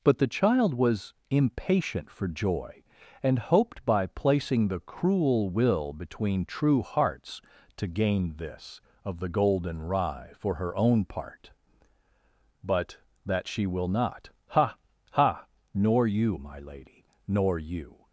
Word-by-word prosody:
But 140 - +6
the 135 - +3
child 205 - +3
was 120 -5 +1 0.2
impatient 145 - +1
for 95 - -5
joy, 80 -4 -4 0.4
and 130 -1 +3
hoped 175 - +2
by 105 -6 +3
placing 140 -5 +2
the 95 -2 -3
cruel 140 - +1
will 95 -8 +1
between 95 +3 -3
true 150 +1 +2
hearts - - -2 0.4
to 105 - -4
gain 95 -3 0
this 80 -1 -12 0.2
of 90 -4 -6
the 95 - -4
golden 90 -3 0
rye 90 +2 -3
for - - -2
her 90 -1 -5
own 115 -1 +4
part. - - -11 1.1
But - - -1 0.3
that - - -2
she 105 - -2
will 90 -1 -2
not. 120 +6 -2 0.2
Ha! - - +3 0.4
Ha! - - +3 0.3
Nor 110 +4 +4
you, 105 -3 +1
my 70 +1 -14
lady, 70 -2 -17 0.2
nor 95 -3 +1
you." 80 -1 -10
100 Hz, 135 wpm, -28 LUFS, 90-125 Hz, 1.1 s, But